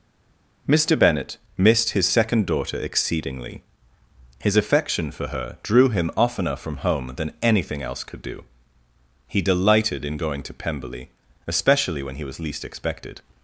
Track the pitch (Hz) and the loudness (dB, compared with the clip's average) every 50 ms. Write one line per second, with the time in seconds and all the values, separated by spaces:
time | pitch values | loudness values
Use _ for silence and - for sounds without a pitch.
0 | _ _ _ _ _ _ _ _ _ _ _ _ _ - 139 156 - - 165 117 | _ _ _ _ _ _ _ _ _ _ _ _ _ 2 2 2 4 2 4 6
1 | 107 87 78 71 67 - - _ _ _ _ - 95 107 117 117 - - - 104 | 6 6 6 2 -4 -6 -12 _ _ _ _ 4 6 6 6 6 0 0 0 0
2 | 87 - - 117 110 - 120 113 95 - 82 71 67 - - 60 - 76 - - | 0 4 2 2 2 4 2 0 2 2 0 -2 -2 -4 -4 -6 -6 -4 -4 -4
3 | - - 87 80 76 69 65 65 60 57 - - _ _ _ _ _ _ _ _ | -2 -2 -2 -2 -2 -4 -8 -6 -8 -10 -12 -14 _ _ _ _ _ _ _ _
4 | _ _ _ - - - - _ - 104 95 104 101 - - 156 151 - - - | _ _ _ -20 -20 -20 -20 _ -2 2 2 2 2 4 2 0 2 0 -4 -4
5 | 82 73 71 - - - - 65 62 58 - - - - 104 123 131 127 110 95 | -4 -4 -4 -6 -6 -4 -4 -6 -6 -6 -10 -12 -4 4 6 6 6 6 4 0
6 | 82 82 - - 117 120 - - 90 78 67 - - 80 73 69 - 92 82 71 | 0 0 2 0 0 0 0 -4 -2 -2 -4 -4 -6 -8 -8 -2 0 0 0 0
7 | 64 64 62 - 80 76 - _ - 117 110 98 82 - 78 71 69 60 65 - | -4 -8 -6 -6 -6 -6 -6 _ 0 2 2 2 2 -2 -6 -6 -6 -8 -8 -10
8 | - - - 62 - 64 57 50 - _ _ _ _ _ _ _ _ _ _ _ | -10 -12 -14 -10 -10 -10 -10 -10 -14 _ _ _ _ _ _ _ _ _ _ _
9 | _ _ _ _ _ _ - 101 82 95 92 90 92 104 107 110 107 - - 67 | _ _ _ _ _ _ -2 0 2 2 2 4 6 6 6 4 4 0 -4 -4
10 | 65 73 76 73 78 76 71 71 65 - - _ - 85 78 69 62 62 62 62 | -4 -4 -4 -4 -4 -4 -4 -6 -8 -10 -14 _ -6 -6 -6 -4 -6 -8 -10 -12
11 | 64 - _ _ _ _ _ _ _ - 92 - - 135 139 139 - - 82 71 | -12 -16 _ _ _ _ _ _ _ -6 -4 0 2 2 2 2 2 -4 -4 -4
12 | 69 67 67 69 76 67 65 - 82 78 - - - - - - - 82 78 - | -4 -6 -6 -6 -8 -8 -6 -6 -6 -6 -6 -6 -10 -12 -12 -6 -6 -6 -6 -4
13 | - 50 - - _ _ _ _ | -12 -14 -14 -16 _ _ _ _